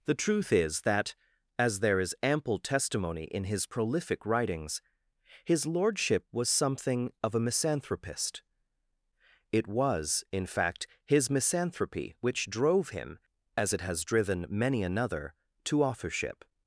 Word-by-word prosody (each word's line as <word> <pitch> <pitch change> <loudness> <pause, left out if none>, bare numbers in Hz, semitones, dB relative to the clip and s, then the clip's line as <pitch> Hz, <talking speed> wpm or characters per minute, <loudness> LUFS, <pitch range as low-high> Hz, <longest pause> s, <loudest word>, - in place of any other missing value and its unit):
The 150 - +2
truth 210 -2 0
is 80 +1 +3
that, 105 -2 +1 0.5
as 120 -5 +3
there 100 -3 +4
is 95 -2 -1
ample 145 +3 +1
testimony 95 - -1
in 100 +4 -5
his 100 0 -1
prolific 125 +8 -2
writings, 105 -9 -1 0.6
his 165 -3 +3
lordship 190 +5 +2
was 120 0 -1
something 130 -3 +2
of 110 +1 -2
a 115 - +3
misanthropist. 140 +5 -1 1.1
It 110 -1 +2
was, 105 - +1
in 95 -1 -3
fact, - - -1 0.2
his 145 -4 +5
misanthropy 170 +6 0
which 120 -4 0
drove 150 - +2
him, - - -10 0.4
as - - +2
it - - -1
has 85 -3 -2
driven 100 -5 +1
many 115 +1 0
another, 90 +1 -3 0.3
to 150 -1 +3
authorship. 130 -4 -3
120 Hz, 135 wpm, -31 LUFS, 100-140 Hz, 1.1 s, his